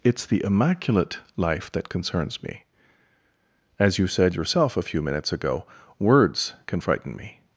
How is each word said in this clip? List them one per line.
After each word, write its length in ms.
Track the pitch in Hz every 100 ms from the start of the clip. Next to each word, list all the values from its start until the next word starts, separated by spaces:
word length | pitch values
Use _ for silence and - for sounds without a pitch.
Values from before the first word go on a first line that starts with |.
It's 220 | 120 -
the 180 | - 104
immaculate 760 | 104 101 151 180 - 104 85 - - -
life 340 | 85 78 -
that 160 | 82 -
concerns 520 | - 90 90 78 -
me. 220 | - - _ _ _ _ _ _ _ _ _ _ _ _
As 220 | 101 92
you 80 | 92
said 260 | - 92
yourself 420 | 90 80 180 143
a 60 | 95
few 180 | - 82
minutes 320 | 73 73 -
ago, 340 | 87 69 65 - - - _
words 560 | 101 139 95 - - - -
can 140 | 90
frighten 380 | - 71 69 55
me. 240 | - - _